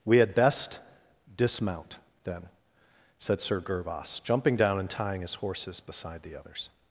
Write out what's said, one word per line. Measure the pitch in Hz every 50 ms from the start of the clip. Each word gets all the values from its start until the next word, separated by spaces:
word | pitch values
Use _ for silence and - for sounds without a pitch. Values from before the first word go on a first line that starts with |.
| _
'We | 110 117
had | 123 117 107 95
best | 120 120 139 - - - - - - - - - _ _ _ _ _ _ - 101
dismount, | 95 120 117 - - 117 98 90 80 76 - - - _ _ _ _ _
then,' | 92 87 87 87 90 _ _ _ _ _ _ _ _ _ _ _ _ _ _
said | - - 101 95
Sir | - - 104 95
Gervas, | 82 - 95 90 85 82 85 73 71 - - - _
jumping | - 117 135 127 147 123
down | 110 110 101 98 98
and | 95 95
tying | - - 107 101 98 92
his | 90 87 -
horses | - - 98 92 - - 95 87 -
beside | _ - - - - 80 82 80 73
the | 80 78
others. | 69 - - - - - - _ _ _ _